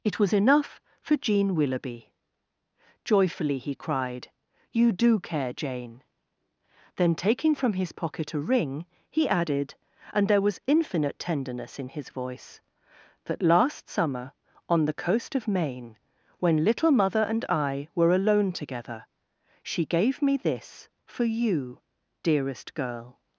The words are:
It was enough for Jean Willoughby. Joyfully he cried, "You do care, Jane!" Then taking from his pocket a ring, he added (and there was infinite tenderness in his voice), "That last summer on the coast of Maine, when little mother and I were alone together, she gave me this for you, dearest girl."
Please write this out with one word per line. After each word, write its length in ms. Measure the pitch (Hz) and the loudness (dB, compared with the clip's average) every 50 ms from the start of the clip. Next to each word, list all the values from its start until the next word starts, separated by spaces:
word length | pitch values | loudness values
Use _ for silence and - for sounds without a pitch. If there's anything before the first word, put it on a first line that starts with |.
| _ | _
It 160 | 208 - - | -4 0 0
was 140 | 214 185 220 | 0 2 2
enough 480 | 202 202 240 285 302 285 - - - _ _ _ _ | 2 4 4 4 4 2 -2 -14 -20 _ _ _ _
for 160 | _ - 302 | _ -2 -2
Jean 380 | 269 - 233 208 202 196 196 185 | 0 0 0 2 2 2 0 2
Willoughby. 600 | 160 147 135 131 127 - 127 120 117 - _ _ _ _ _ _ _ _ _ _ _ _ _ _ _ _ _ _ _ _ | 0 0 0 0 -4 -6 -8 -10 -10 -16 _ _ _ _ _ _ _ _ _ _ _ _ _ _ _ _ _ _ _ _
Joyfully 540 | - 226 196 190 175 - - 160 143 143 131 | 2 4 4 4 2 0 -2 -2 -2 -2 -2
he 160 | - 151 135 | -4 -6 -8
cried, 540 | _ - - 147 135 127 127 123 127 - _ _ _ _ _ _ _ _ _ | _ -4 -4 -2 -2 -2 -4 -6 -10 -12 _ _ _ _ _ _ _ _ _
"You 200 | _ 226 233 233 | _ 2 2 2
do 280 | 196 175 233 240 226 202 | 4 4 4 4 4 2
care, 340 | - - 170 147 135 123 127 | 0 -4 -4 -4 -4 -4 -4
Jane!" 480 | - 160 135 127 123 123 117 113 123 _ _ _ _ _ _ _ _ _ _ _ _ _ _ _ _ _ _ _ | -6 -6 -6 -6 -6 -8 -10 -16 -18 _ _ _ _ _ _ _ _ _ _ _ _ _ _ _ _ _ _ _
Then 180 | - 175 170 165 | 2 2 2 2
taking 400 | - - 196 247 - - 311 302 | 2 2 0 0 2 2 2 2
from 200 | - - 233 190 | 2 0 0 0
his 180 | 185 185 160 | 0 -4 -4
pocket 420 | - - - 156 - - 156 - - | -4 -6 -6 -6 -4 -6 -6 -4 -4
a 60 | 147 | -6
ring, 480 | 147 190 262 240 170 135 135 151 170 _ _ _ _ _ | -2 0 0 0 0 -2 -4 -8 -8 _ _ _ _ _
he 180 | _ 311 311 - | _ -2 0 2
added 460 | - 175 170 165 143 139 143 - - _ _ _ _ _ - - - | 2 0 0 0 0 -2 -2 -4 -8 _ _ _ _ _ -20 -4 0
(and 160 | 208 202 180 | 0 2 2
there 100 | 208 202 | 2 2
was 220 | 196 208 196 - _ | 2 0 -2 -2 _
infinite 540 | - 294 330 311 - - 165 147 143 - _ | 2 2 2 2 0 0 0 0 -2 -4 _
tenderness 580 | - - 165 143 131 131 123 123 117 - - | -6 -4 -4 -4 -4 -4 -6 -8 -8 -10 -10
in 120 | - 131 127 | -10 -10 -8
his 180 | - 156 135 | -8 -10 -10
voice), 540 | - _ 135 127 127 127 - - - - - _ _ _ _ _ _ _ - - _ _ _ _ | -8 _ -8 -8 -8 -8 -12 -16 -20 -20 -20 _ _ _ _ _ _ _ -20 -20 _ _ _ _
"That 160 | - 160 - | -8 -4 0
last 480 | - 160 165 180 233 294 - - _ - | 4 4 6 6 4 2 -2 -8 _ -8
summer 420 | - - 175 147 131 123 123 135 _ _ _ _ _ _ _ - | -4 -2 -2 -2 -2 -6 -8 -10 _ _ _ _ _ _ _ 0
on 160 | 175 165 156 | 2 2 2
the 100 | 147 151 | 0 -2
coast 400 | - - 170 196 233 - - - | -4 -2 0 0 0 -2 -4 -6
of 120 | 262 - | -4 -2
Maine, 500 | 220 202 185 165 139 123 127 120 117 107 _ _ _ _ _ _ _ _ | -2 -2 -2 -2 -4 -6 -8 -12 -14 -18 _ _ _ _ _ _ _ _
when 260 | _ - 175 160 156 156 | _ 2 2 4 4 4
little 280 | 196 233 - - 320 | 2 2 2 2 4
mother 320 | 285 226 190 190 - 220 - | 4 4 2 2 2 0 0
and 200 | - 220 226 - - | 0 -2 -4 -2 -2
I 400 | 175 156 147 139 139 139 143 _ _ | -2 0 0 -2 -4 -6 -8 _ _
were 200 | 170 170 170 180 | 2 2 4 4
alone 400 | 190 196 214 208 208 202 190 180 | 2 2 2 2 2 2 0 -2
together, 520 | - 160 - 135 120 - - 120 110 - _ _ _ _ _ _ _ _ _ _ _ | -6 -8 -8 -8 -10 -8 -10 -12 -12 -12 _ _ _ _ _ _ _ _ _ _ _
she 220 | _ - - - 165 | _ -6 -2 -2 -2
gave 380 | _ - 165 196 262 262 - | _ 2 2 2 0 0 0
me 160 | 294 277 277 | 0 0 0
this 500 | 262 - 170 131 120 - - - - - _ _ _ _ | 0 0 -2 -2 -2 -8 -16 -20 -20 -20 _ _ _ _
for 220 | - - - 240 | -16 -4 -2 -2
you, 560 | 233 220 226 240 226 185 147 131 123 120 _ _ _ _ _ _ _ _ _ | -2 0 0 0 0 0 0 -2 -6 -12 _ _ _ _ _ _ _ _ _
dearest 520 | - 170 156 143 135 135 131 - - - _ | 0 0 2 2 0 -2 -6 -8 -14 -12 _
girl." 460 | - 135 123 120 117 117 123 131 _ _ _ _ | -6 -6 -6 -6 -8 -12 -14 -20 _ _ _ _